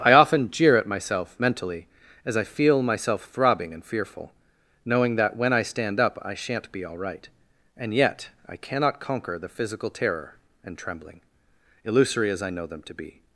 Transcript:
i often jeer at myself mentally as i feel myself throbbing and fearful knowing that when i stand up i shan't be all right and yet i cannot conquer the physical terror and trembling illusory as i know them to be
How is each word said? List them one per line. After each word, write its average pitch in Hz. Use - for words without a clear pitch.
i 120
often 143
jeer 151
at 104
myself 95
mentally 95
as 117
i 110
feel 147
myself 113
throbbing 104
and 80
fearful 95
knowing 120
that 110
when 123
i 117
stand 107
up 117
i 101
shan't -
be 95
all 85
right 92
and 113
yet 127
i 90
cannot 139
conquer 101
the 85
physical 110
terror 82
and 87
trembling 82
illusory 113
as 92
i 98
know 87
them 78
to -
be 80